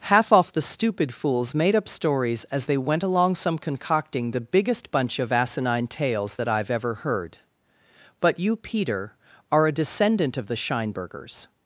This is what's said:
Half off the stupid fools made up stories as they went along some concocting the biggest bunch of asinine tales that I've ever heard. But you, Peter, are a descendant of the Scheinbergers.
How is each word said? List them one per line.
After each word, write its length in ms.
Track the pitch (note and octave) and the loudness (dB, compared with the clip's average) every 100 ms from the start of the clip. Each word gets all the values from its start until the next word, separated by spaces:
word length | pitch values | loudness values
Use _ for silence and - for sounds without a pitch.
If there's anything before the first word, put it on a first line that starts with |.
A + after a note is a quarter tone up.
Half 260 | - G3+ A3+ | 6 4 8
off 200 | G3+ E3+ | 6 6
the 120 | D#3+ | -4
stupid 500 | - - A3+ F#3+ C#3+ | -6 -2 -2 0 -4
fools 400 | - D3+ B2 B2 | 0 0 0 0
made 220 | D3+ E3+ | 2 2
up 120 | G#3+ G#3 | 2 -2
stories 560 | - D#3+ C#3 A#2+ A#2 | -4 0 2 0 -2
as 200 | - C#3 | -4 -4
they 140 | B2 C#3 | 0 0
went 260 | C#3 D#3 | 0 0
along 320 | F#3+ F3+ F3+ F3+ | 0 2 2 2
some 220 | F3 E3 | -2 -2
concocting 720 | - C#3 - D#3 - B2+ A#2+ | -4 -6 0 -2 0 -4 -2
the 80 | A#2+ | -4
biggest 500 | A#2 F#3 G3 A#3 - | 0 0 2 -4 -2
bunch 280 | C#3+ B2 - | -2 0 -2
of 120 | A#2+ | 0
asinine 560 | A#2+ B2 - B2+ A#2+ A#2+ | 2 2 -2 0 0 -2
tales 480 | - C#3 A2 G2+ | -4 -2 -2 -4
that 120 | - A#2 | -4 -2
I've 220 | A2 G#2+ | -2 0
ever 240 | A#2+ A#2+ | -2 -2
heard. 440 | A2 D3+ G#2+ E2+ - _ _ _ _ _ _ - _ | -4 -2 -4 -4 -14 _ _ _ _ _ _ -20 _
But 180 | E3+ D#3+ | 0 2
you, 160 | F#3+ | -2
Peter, 600 | A3 - A3 E3 G2 G#2 _ _ - _ | -2 -4 -4 -2 -4 -6 _ _ -20 _
are 140 | D3+ | 4
a 60 | D#3 | 4
descendant 680 | D3 D3+ - G#3 A3 D3 B2+ | 2 -4 2 2 2 0 -2
of 100 | G#2 | -6
the 80 | |
Scheinbergers. 920 | A#2 - B2+ G#2+ G2+ F2 - D2 - - _ | -6 -2 -2 -2 -6 -10 -12 -12 -14 -16 _